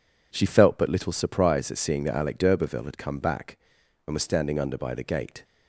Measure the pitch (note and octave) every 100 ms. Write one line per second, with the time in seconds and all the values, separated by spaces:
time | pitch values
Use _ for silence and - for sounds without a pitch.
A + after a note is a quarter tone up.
0 | _ _ _ - G2 - G2+ - - F2
1 | - - - - F2 D2 C#2 - - C#2+
2 | D2 B1 D2 - F#2 F#2 D#2 A#1+ C2+ -
3 | - C#2+ F2+ D#2 - - _ _ _ _
4 | - D2+ - F2 D2 D2 C#2 C2 C2 B1
5 | B1+ D#2 A1+ - _ _